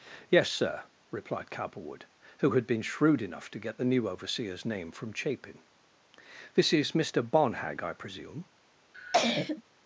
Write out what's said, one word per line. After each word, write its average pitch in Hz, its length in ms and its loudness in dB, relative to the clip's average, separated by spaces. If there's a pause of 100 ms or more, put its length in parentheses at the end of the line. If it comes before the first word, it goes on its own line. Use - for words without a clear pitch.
(280)
"Yes, 165 220 6
sir," - 340 -2 (260)
replied 107 400 -8
Cowperwood, 90 540 -10 (340)
who 151 120 4
had 117 140 2
been 110 160 0
shrewd 147 400 4
enough 87 300 -8
to - 80 -10
get 107 180 -8
the 127 80 -2
new 127 240 4
overseer's 92 560 -6
name 95 260 -4
from 110 220 -10
Chapin; - 480 -6 (920)
"this - 180 6
is 151 220 4
Mister 156 280 2
Bonhag, 113 600 2
I 85 100 -4
presume?" - 540 -12 (1400)